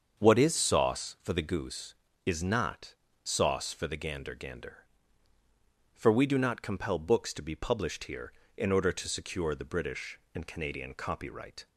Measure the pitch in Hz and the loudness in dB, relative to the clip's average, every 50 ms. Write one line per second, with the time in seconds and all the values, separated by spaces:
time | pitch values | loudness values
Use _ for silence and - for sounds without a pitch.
0 | _ _ _ _ 101 110 110 117 139 165 165 - - - - 76 67 64 62 - | _ _ _ _ 10 10 10 10 8 4 4 0 2 4 4 4 4 2 0 -4
1 | - - - _ _ - 90 87 80 80 92 78 65 65 - - - - - _ | -8 -12 -14 _ _ -2 -2 -2 0 0 -4 -4 -4 -6 -10 -12 -12 -14 -16 _
2 | _ _ _ _ _ 95 87 80 87 92 104 123 104 64 - _ - - - _ | _ _ _ _ _ -2 -2 0 0 0 0 0 0 -2 -4 _ -18 -20 -20 _
3 | _ _ _ _ _ - - - 87 76 67 64 - - - - 85 76 80 76 | _ _ _ _ _ -6 0 2 2 2 2 0 -6 -8 -6 -6 -6 -6 -6 -6
4 | 76 78 71 69 67 65 64 65 - 67 64 60 - - - - _ _ _ _ | -6 -6 -6 -6 -8 -10 -10 -10 -12 -12 -12 -12 -14 -16 -16 -18 _ _ _ _
5 | _ _ _ _ _ _ _ _ _ _ _ _ _ _ _ _ _ _ _ - | _ _ _ _ _ _ _ _ _ _ _ _ _ _ _ _ _ _ _ 4
6 | - 120 107 117 143 135 139 131 131 123 113 - - - 101 92 - - 95 80 | 4 6 6 6 4 4 2 2 2 0 -2 -4 -6 -6 -6 -4 -2 -2 -2 -2
7 | 80 82 117 107 - - - - 76 78 78 - - - 120 107 90 73 - - | 2 2 2 2 2 -6 -10 -8 -8 -8 -6 -6 -2 -2 -2 -2 -2 -6 -6 -8
8 | - - 67 60 60 - - - _ _ _ - - 98 95 95 87 90 - - | -10 -10 -10 -10 -10 -14 -16 -20 _ _ _ -4 0 2 2 4 2 2 -2 -2
9 | - 87 - - - - - 98 82 76 76 67 69 - - 87 76 67 64 - | -6 -6 -8 -8 -8 -8 -4 -2 -2 -2 -2 -4 -6 -4 -4 -4 -4 -4 -6 -8
10 | - - - - _ _ _ 87 80 - - 85 78 71 71 67 65 65 65 - | -10 -12 -14 -16 _ _ _ -10 -10 -8 -8 -6 -6 -6 -6 -8 -10 -12 -12 -8
11 | - - 82 - 76 64 57 58 - - _ - - _ _ | -4 -4 -4 -4 -6 -10 -10 -12 -14 -14 _ -18 -20 _ _